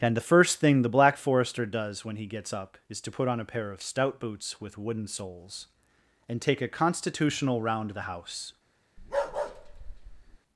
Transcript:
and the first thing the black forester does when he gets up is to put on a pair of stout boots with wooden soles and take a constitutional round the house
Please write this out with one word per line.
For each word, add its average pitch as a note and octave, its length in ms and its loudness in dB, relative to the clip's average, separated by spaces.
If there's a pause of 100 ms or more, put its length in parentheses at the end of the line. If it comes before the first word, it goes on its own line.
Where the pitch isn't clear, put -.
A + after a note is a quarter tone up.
and A#2 140 4
the A2+ 40 0
first - 380 6
thing C#3+ 220 6
the A#2+ 80 2
black C#3 260 8
forester B2 520 0
does G#2 360 -6
when A2 120 -6
he G#2+ 100 -8
gets G#2 260 -10
up G2 240 -8 (140)
is G#2+ 120 -10
to A2 100 -10
put C3 180 -2
on A#2+ 120 0
a G#2+ 60 -6
pair G#2+ 240 -6
of F#2+ 120 -12
stout C3+ 360 0
boots - 440 -8
with G#2 160 -12
wooden G#2+ 300 -6
soles F#2 580 -12 (640)
and A#2 120 -4
take C#3 220 2
a A#2+ 80 -2
constitutional D3+ 920 0
round A2 280 -2
the G2 180 -8
house - 460 -12 (2000)